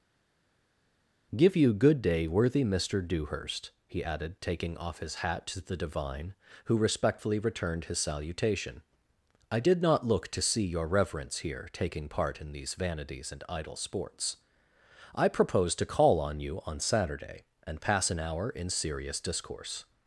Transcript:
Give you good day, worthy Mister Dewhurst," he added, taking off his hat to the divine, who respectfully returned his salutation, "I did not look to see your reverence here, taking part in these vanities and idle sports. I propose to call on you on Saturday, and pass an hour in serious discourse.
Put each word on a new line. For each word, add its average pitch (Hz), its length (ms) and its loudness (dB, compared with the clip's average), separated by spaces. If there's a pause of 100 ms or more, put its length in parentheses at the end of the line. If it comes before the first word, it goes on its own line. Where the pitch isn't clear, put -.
(1400)
Give 170 200 6
you 135 180 8
good 131 280 6
day, 82 240 2
worthy 120 380 4
Mister 95 380 2
Dewhurst," 80 680 -4 (160)
he 87 180 -6
added, 80 380 -6
taking 87 380 -4
off 85 220 -6
his 80 160 -8
hat - 320 -2
to 92 140 -8
the 95 140 -6
divine, 78 580 -6 (320)
who 117 120 4
respectfully 107 600 2
returned 85 460 -2
his - 160 -4
salutation, 82 800 -2 (720)
"I 117 80 2
did 175 220 4
not 160 240 4
look 110 220 2
to - 140 -4
see 107 240 2
your 82 220 -2
reverence 82 520 0
here, - 340 -8
taking 78 340 -4
part 76 320 -2
in 76 140 -10
these 69 220 -8
vanities 76 540 -6
and - 160 -14
idle 80 300 -8
sports. - 600 -8 (760)
I 170 120 4
propose 101 480 4
to - 100 0
call 135 320 6
on 73 220 -2
you 71 260 -6
on 78 140 -6
Saturday, 85 640 -2 (200)
and 82 180 -8
pass 101 280 0
an 85 100 -2
hour 82 280 -4
in 87 220 -6
serious 69 500 -4
discourse. - 640 -8 (240)